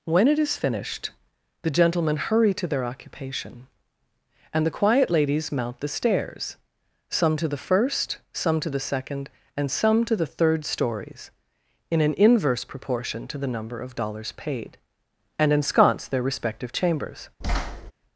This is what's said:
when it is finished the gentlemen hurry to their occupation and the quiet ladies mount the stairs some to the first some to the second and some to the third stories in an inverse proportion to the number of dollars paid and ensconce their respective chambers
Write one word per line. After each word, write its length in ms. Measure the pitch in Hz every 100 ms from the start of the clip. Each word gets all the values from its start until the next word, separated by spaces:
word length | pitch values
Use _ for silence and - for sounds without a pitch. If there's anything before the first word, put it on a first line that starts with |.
when 220 | - 170 247
it 120 | 302
is 180 | 302 -
finished 540 | 135 110 113 - - _ _ _ _ _
the 80 | 165
gentlemen 480 | 139 170 170 156 151
hurry 380 | - 220 220
to 100 | 185
their 180 | 160 143
occupation 840 | 123 127 - - 135 - - 120 131 _ _ _ _ _ _ _ _
and 140 | 160
the 120 | 156 -
quiet 340 | 202 247 269
ladies 400 | 165 143 147 156
mount 280 | 139 120 -
the 80 | 147
stairs 720 | - 233 175 87 - - - _ _ _ _ _
some 260 | - 160 151
to 100 | 156
the 160 | 139
first 540 | - 185 262 - - - _
some 260 | - 170 160
to 100 | 151
the 80 | 135
second 500 | - 135 - 139 139 _ _
and 140 | - 143
some 340 | - 220 226
to 100 | 226
the 120 | 208 156
third 380 | - 160 160
stories 680 | 147 - 123 110 107 - - _ _ _ _ _ _
in 100 | 165
an 140 | 151
inverse 500 | 151 214 240 151 123
proportion 640 | - 127 - 123 123 117 120
to 100 | 143
the 100 | 135
number 340 | 117 110 120
of 120 | 127
dollars 380 | 120 107 107 110 -
paid 400 | - 127 - - _ _ _ _ _ -
and 140 | 151
ensconce 560 | 147 143 - 160 110 -
their 140 | 131
respective 500 | 127 - 113 - 127
chambers 560 | - 175 156 98 - - _ - - - - - _ _